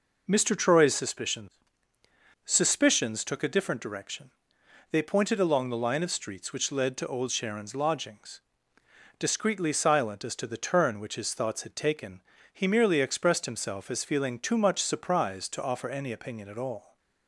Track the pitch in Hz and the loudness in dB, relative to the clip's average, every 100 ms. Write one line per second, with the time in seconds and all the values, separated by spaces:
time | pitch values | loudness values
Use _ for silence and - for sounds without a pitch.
0 | _ _ - 208 - 220 - 165 147 - | _ _ 0 2 2 2 8 8 8 4
1 | 131 - 113 117 101 _ _ _ _ _ | -4 -6 -6 -6 -10 _ _ _ _ _
2 | _ _ _ _ - - 180 - 285 - | _ _ _ _ 0 2 2 4 4 4
3 | 117 107 - 135 143 196 - 127 110 101 | 0 -4 -6 -4 0 -2 -2 -6 -6 -10
4 | - - 139 _ _ _ _ - _ 160 | -10 -14 -16 _ _ _ _ -20 _ -2
5 | 151 202 208 208 175 139 127 117 120 143 | 2 0 2 2 4 4 2 -2 0 0
6 | 175 - - 95 - 131 - 139 131 131 | -2 -4 -6 -12 -10 -4 -2 0 0 -2
7 | 156 131 127 - 113 107 104 131 151 151 | -6 -4 -2 -2 -4 -8 -8 -2 0 0
8 | 120 104 - - _ _ _ _ _ - | -6 -14 -20 -20 _ _ _ _ _ -20
9 | - _ 156 - 214 196 160 139 165 151 | -20 _ -2 0 -2 0 0 2 4 4
10 | 113 101 123 - 113 113 - 180 147 104 | 2 -6 -8 -8 -8 -6 2 4 4 -2
11 | 104 - 107 - 113 - 110 - 151 151 | -8 -6 -6 -2 -2 -2 -10 -2 -2 -2
12 | 104 92 _ _ - - 190 220 226 156 | -8 -16 _ _ -20 -2 2 4 4 4
13 | 135 - 175 170 - 113 - 98 - 123 | 2 2 2 2 -2 -6 -6 -8 -6 -8
14 | - 147 135 120 - 233 202 170 - - | -2 -2 -2 -6 -2 2 2 2 -2 -4
15 | - 180 110 95 - - 139 127 123 139 | 0 0 0 -4 -8 -6 -4 -4 -4 -6
16 | 139 107 - 113 101 107 131 104 _ _ | -6 -8 -8 -10 -10 -6 -6 -6 _ _
17 | _ _ | _ _